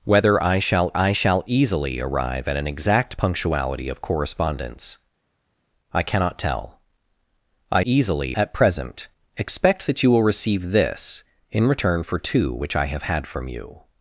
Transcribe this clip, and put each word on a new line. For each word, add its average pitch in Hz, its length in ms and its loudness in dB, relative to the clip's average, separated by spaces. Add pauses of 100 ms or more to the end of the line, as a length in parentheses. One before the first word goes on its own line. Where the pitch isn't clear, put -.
Whether 104 380 4
I 92 160 2
shall 90 380 2
I 95 160 2
shall 92 360 2
easily 95 520 0
arrive 65 480 -2
at 71 120 -2
an 73 100 -4
exact 95 500 0
punctuality 67 720 -2
of - 140 -8
correspondence, 73 960 -4 (920)
I 87 120 0
cannot 92 340 0
tell. - 440 -4 (880)
I 92 120 2
easily, 95 540 0
at 104 160 -2
present, 78 540 0 (320)
expect - 480 0
that - 160 -2
you 127 80 6
will 117 120 6
receive 98 500 2
this 76 500 0 (280)
in 110 160 2
return 90 360 0
for 87 160 -4
two 69 340 0
which 65 240 -4
I 71 80 0
have 71 180 -6
had 78 240 -4
from 65 220 -8
you. - 380 -14 (140)